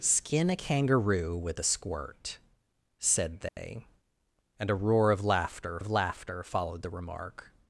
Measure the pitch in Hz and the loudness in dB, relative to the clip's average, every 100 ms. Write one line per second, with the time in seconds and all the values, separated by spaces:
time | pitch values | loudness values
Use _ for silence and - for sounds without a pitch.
0 | - - - 151 175 185 - 143 139 131 | 4 2 2 2 2 0 0 2 4 4
1 | 104 95 82 85 85 80 - - 98 78 | 4 2 0 -4 -4 -2 -2 -2 -4 -6
2 | 69 - - - _ _ _ _ _ _ | -8 -12 -14 -14 _ _ _ _ _ _
3 | - - 82 82 85 - 85 113 - _ | 0 0 0 -4 -10 -10 -12 -14 -16 _
4 | _ _ _ _ _ _ 104 98 104 113 | _ _ _ _ _ _ -2 0 4 6
5 | 107 98 104 95 82 - 87 85 104 107 | 6 4 4 2 0 -6 -8 -8 -2 0
6 | 90 - - 90 - 101 87 87 90 87 | 0 -4 -10 -10 -4 -4 -4 -6 -8 -8
7 | 90 82 85 - - _ | -8 -10 -12 -14 -20 _